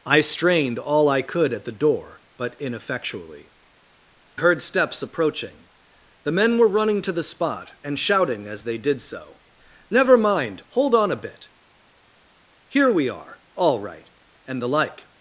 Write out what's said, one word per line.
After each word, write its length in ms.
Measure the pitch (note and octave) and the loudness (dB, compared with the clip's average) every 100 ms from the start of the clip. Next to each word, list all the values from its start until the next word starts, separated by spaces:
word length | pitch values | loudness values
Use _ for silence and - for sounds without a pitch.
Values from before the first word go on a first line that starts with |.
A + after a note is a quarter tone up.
I 160 | C3 D3 | 4 4
strained 580 | D3 - F3 F3 C3+ A#2+ | 4 2 2 2 0 -4
all 300 | - D3+ D3 | 0 2 4
I 120 | C3+ | 2
could 320 | C3+ E3+ D3 | -2 -2 0
at 120 | A2 | -2
the 60 | - | -8
door, 500 | G#2 D3+ A2+ D#2 - _ | 0 0 0 -6 -20 _
but 200 | - B2 - | -10 -10 -8
ineffectually. 920 | C#3 A2+ - B2+ - G#2 E2 D2 - _ _ _ _ _ _ _ _ - | -10 -10 -8 -8 -8 -10 -14 -18 -20 _ _ _ _ _ _ _ _ 0
Heard 260 | E3+ E3 | 2 2
steps 400 | - F#3+ D#3 - | 0 0 -2 -4
approaching. 640 | A#2+ - D#3 - G2 - - _ _ _ _ _ | -8 -2 -2 -2 -12 -16 -20 _ _ _ _ _
The 100 | D3 | -4
men 280 | E3+ A3+ A#3 | 0 2 4
were 80 | A3 | 4
running 340 | G3+ G#3+ G#3 | 4 0 -2
to 100 | G3 | -2
the 120 | E3+ | -4
spot, 480 | D#3 - E3 G2+ F2+ - | -6 -4 -4 -4 -12 -14
and 140 | C#3+ C#3+ | -8 -4
shouting 480 | - G3 E3 G#2+ G#2 | 0 2 2 -2 -8
as 180 | G#2 | -8
they 140 | A#2 A2+ | -6 -4
did 240 | A#2 C3+ | -2 -2
so 360 | - F#2 D2+ - _ _ - - _ | -4 -8 -16 -20 _ _ -20 -20 _
'Never 260 | A3+ C4 B3 | 2 6 6
mind; 460 | G#3+ F#3 A#2+ F2+ - | 6 0 -2 -8 -6
hold 240 | B3 C#4 | -2 2
on 160 | A3+ G3+ | 2 2
a 60 | A#2+ | -2
bit; 340 | - - - _ _ _ _ _ _ _ _ _ _ _ _ | -8 -16 -20 _ _ _ _ _ _ _ _ _ _ _ _
here 240 | C#4 C4+ | 2 4
we 160 | F#3+ B2+ | 2 0
are; 340 | F2+ D2 - _ | -4 -16 -20 _
all 260 | - F3 A2+ | 0 2 2
right;' 300 | G2 D#2+ - _ _ _ - | -4 -14 -20 _ _ _ -10
and 120 | C3 | -6
the 80 | B2 | -2
like. 380 | D3 D3 - - _ | 0 0 -4 -20 _